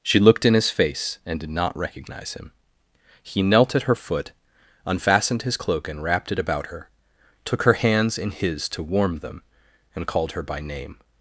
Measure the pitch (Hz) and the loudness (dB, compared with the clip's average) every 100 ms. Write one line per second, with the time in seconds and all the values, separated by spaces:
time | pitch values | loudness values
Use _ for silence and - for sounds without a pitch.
0 | - 104 104 113 120 113 - - 80 69 | 2 6 8 8 4 4 2 0 0 0
1 | - - 92 80 80 78 87 - 85 - | -10 -10 -8 -8 -4 -2 -2 -4 -8 -8
2 | - - - - - _ _ _ _ _ | -14 -14 -12 -14 -16 _ _ _ _ _
3 | _ _ - 101 95 110 127 135 - 120 | _ _ -6 0 4 6 6 2 0 -2
4 | - 82 - _ _ _ _ _ - 92 | -2 -6 -6 _ _ _ _ _ -4 -2
5 | - 98 - 117 127 - - 80 - 76 | 4 2 2 -4 -4 -4 -2 -2 -4 -6
6 | 80 90 - 92 80 73 78 82 - _ | -2 -2 -2 -4 -2 -4 -6 -12 -16 _
7 | _ _ _ _ - 117 123 107 117 110 | _ _ _ _ -6 2 4 4 4 2
8 | 113 - 101 - 92 76 - - 78 98 | 0 -2 -6 -2 -4 -2 -8 -8 -2 2
9 | 98 80 - - _ _ _ _ _ 90 | 2 -2 -8 -14 _ _ _ _ _ -8
10 | 85 92 82 87 76 76 76 71 69 - | -2 -2 -2 -6 -8 -8 -8 -10 -12 -16
11 | _ _ | _ _